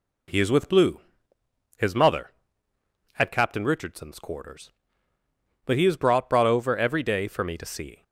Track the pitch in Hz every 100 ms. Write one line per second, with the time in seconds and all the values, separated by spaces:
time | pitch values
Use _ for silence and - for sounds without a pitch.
0 | _ _ - 98 101 139 - 190 139 -
1 | _ _ _ _ _ _ _ _ 104 98
2 | 156 76 - _ _ _ _ _ _ _
3 | _ - - - 117 107 110 156 87 -
4 | 80 - - 76 67 67 - _ _ _
5 | _ _ _ _ _ _ - 127 185 151
6 | 131 123 - 123 117 120 123 107 120 156
7 | 113 101 101 - 92 82 - - 71 -
8 | _